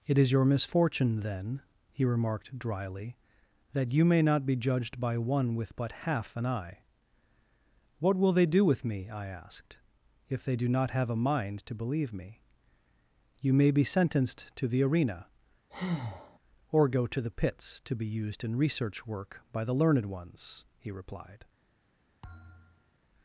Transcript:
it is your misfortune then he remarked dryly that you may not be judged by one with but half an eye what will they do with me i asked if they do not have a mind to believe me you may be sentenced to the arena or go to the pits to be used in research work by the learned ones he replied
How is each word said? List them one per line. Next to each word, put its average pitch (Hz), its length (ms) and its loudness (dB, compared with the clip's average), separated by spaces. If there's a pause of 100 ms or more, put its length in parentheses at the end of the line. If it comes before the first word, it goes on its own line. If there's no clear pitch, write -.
it 139 100 4
is 135 140 6
your 135 140 4
misfortune 139 720 2
then 104 420 -6 (300)
he 131 140 0
remarked 117 520 -2
dryly 101 600 -8 (560)
that 131 180 -2
you 151 120 4
may 170 200 6
not 151 240 2
be 135 80 2
judged 123 440 -2
by 120 180 -2
one 120 380 0
with 113 200 -6
but 117 160 -6
half - 440 -6
an 117 100 -4
eye 95 340 -6 (1200)
what 185 180 2
will 190 160 4
they 180 140 4
do 185 180 4
with 147 180 2
me 104 280 -4
i 104 160 -8
asked - 500 -14 (500)
if 131 160 -4
they 131 120 -2
do 120 120 -2
not 127 240 2
have 127 200 0
a 113 100 0
mind 113 460 -2
to 123 80 -8
believe 123 380 -4
me 92 280 -12 (1000)
you 135 120 4
may 143 160 8
be 143 140 4
sentenced 147 720 0
to 131 120 -2
the 123 140 2
arena 135 460 0 (1500)
or 151 160 6
go 123 180 0
to - 140 -4
the 113 100 -6
pits - 480 -4
to - 160 -6
be 110 120 -4
used 107 360 -4
in 113 140 -2
research 131 500 -2
work 101 460 -10
by 113 100 -4
the 123 120 -2
learned 139 320 4
ones 90 580 -12 (120)
he 110 140 -10
replied 95 540 -14 (1800)